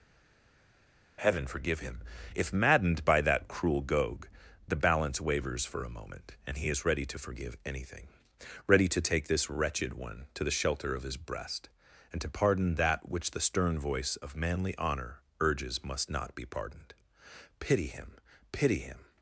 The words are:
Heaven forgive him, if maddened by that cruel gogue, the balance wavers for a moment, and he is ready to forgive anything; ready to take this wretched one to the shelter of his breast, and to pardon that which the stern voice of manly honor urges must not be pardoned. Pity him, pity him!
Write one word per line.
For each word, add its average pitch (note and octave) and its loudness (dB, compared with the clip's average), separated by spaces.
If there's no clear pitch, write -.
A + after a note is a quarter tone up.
Heaven F2 4
forgive D#2 -2
him, A#1+ -8
if - 0
maddened F#2+ 4
by D#2 8
that D2 2
cruel D2 0
gogue, C2+ 0
the - 0
balance D#2 2
wavers C#2+ 0
for A#1 -6
a A#1 -8
moment, G1+ -12
and C2+ -4
he D2 -2
is C#2+ -2
ready C#2+ 2
to - -10
forgive B1 -8
anything; C2+ -10
ready G2 10
to F2 2
take D#2+ 0
this D2+ 0
wretched C#2+ -2
one B1 -10
to - -2
the C#2+ 0
shelter C#2+ 0
of B1+ -4
his C2 -6
breast, - -10
and F2 -4
to - -4
pardon F#2+ 4
that D#2+ 2
which F2 -4
the - -6
stern E2+ 2
voice C#2 -2
of D2 -12
manly F2 -2
honor C2+ -4
urges C#2+ 0
must C2+ -4
not - -6
be A1 -10
pardoned. - -10
Pity F#2+ 0
him, - -14
pity B2+ 2
him! - -12